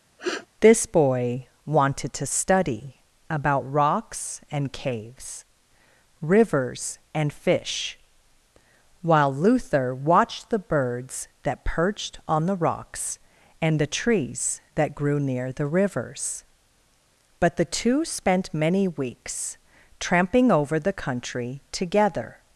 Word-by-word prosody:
This 225 +1 +8
boy 130 -5 +2 0.2
wanted 140 -2 +1
to 140 - -5
study 140 - +1 0.3
about 140 -4 0
rocks 150 +9 0
and 140 -3 -4
caves, 120 -1 -8 0.8
rivers 155 - +2 0.2
and 150 -1 -1
fish, - - -1 1.1
while 150 -4 +5
Luther 150 - +2
watched 175 - +2
the 230 - +1
birds 130 - -3 0.2
that - - -4
perched 180 +5 -2
on 160 +2 +1
the 200 - +1
rocks 160 -4 -3 0.4
and 160 -1 +2
the 150 - +2
trees 185 - 0
that 150 -2 +1
grew 145 0 0
near 130 -2 -3
the 150 +2 -4
rivers. 185 +6 -1 1.0
But 175 -1 +3
the 175 - +2
two 260 - +1
spent 190 - 0
many 170 +6 +2
weeks 135 - -6 0.4
tramping 200 +7 +4
over 155 +1 +2
the 195 +6 -1
country 125 -4 -6
together. 205 +2 0
155 Hz, 110 wpm, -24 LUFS, 135-190 Hz, 1.1 s, This